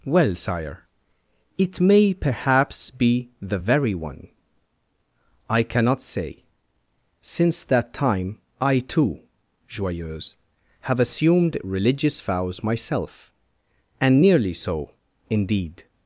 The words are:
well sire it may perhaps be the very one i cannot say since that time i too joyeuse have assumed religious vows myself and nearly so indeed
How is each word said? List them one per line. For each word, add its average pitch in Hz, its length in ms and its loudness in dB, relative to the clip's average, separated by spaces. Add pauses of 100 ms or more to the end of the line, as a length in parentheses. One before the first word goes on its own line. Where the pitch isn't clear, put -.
well 135 320 2
sire 82 520 -6 (680)
it 185 220 -2
may 202 340 6
perhaps 135 760 0
be 120 400 0 (100)
the 98 200 -6
very 117 360 0
one 80 360 -10 (1200)
i 117 140 2
cannot 120 380 0
say - 440 -6 (760)
since - 420 0
that 123 300 0
time 101 440 -2 (240)
i 135 180 2
too 127 400 -2 (480)
joyeuse 85 680 -8 (440)
have 127 200 -2
assumed 165 600 2
religious 110 580 0
vows 92 420 -4
myself 113 680 -6 (680)
and 131 240 4
nearly 151 320 4
so 78 400 -4 (360)
indeed 98 560 -2 (200)